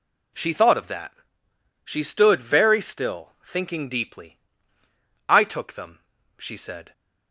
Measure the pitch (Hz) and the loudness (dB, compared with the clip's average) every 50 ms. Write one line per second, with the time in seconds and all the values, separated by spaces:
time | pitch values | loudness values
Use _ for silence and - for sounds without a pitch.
0 | _ _ _ _ _ _ _ - - 165 160 - 220 240 180 113 95 - 98 85 | _ _ _ _ _ _ _ -6 -6 -6 2 4 4 4 4 2 0 -8 -10 -10
1 | 82 - _ _ _ _ _ _ _ _ _ _ _ _ _ _ _ - - 151 | -10 -14 _ _ _ _ _ _ _ _ _ _ _ _ _ _ _ -10 -8 -6
2 | 147 - - - 208 214 190 131 120 117 143 156 208 220 214 220 - - - - | -6 -6 2 4 4 4 4 2 0 2 4 4 4 4 2 0 -2 -8 -8 -6
3 | 131 113 92 85 82 _ _ _ _ - - 180 185 180 175 160 147 127 127 123 | -6 -4 -4 -6 -12 _ _ _ _ -8 -6 -6 -6 -4 -6 -8 -8 -6 -6 -6
4 | 113 _ - - 85 80 _ _ _ _ _ _ _ _ _ _ _ _ _ _ | -8 _ -12 -20 -20 -20 _ _ _ _ _ _ _ _ _ _ _ _ _ _
5 | _ _ _ _ _ - 156 202 214 202 - 151 113 - - - 92 82 85 _ | _ _ _ _ _ 4 4 4 4 2 -4 -10 -10 -10 -12 -14 -14 -14 -16 _
6 | _ _ _ _ _ _ _ _ - - 113 98 - - 90 85 82 - _ _ | _ _ _ _ _ _ _ _ -16 -14 -14 -12 -12 -12 -12 -14 -14 -20 _ _
7 | _ _ _ _ _ _ | _ _ _ _ _ _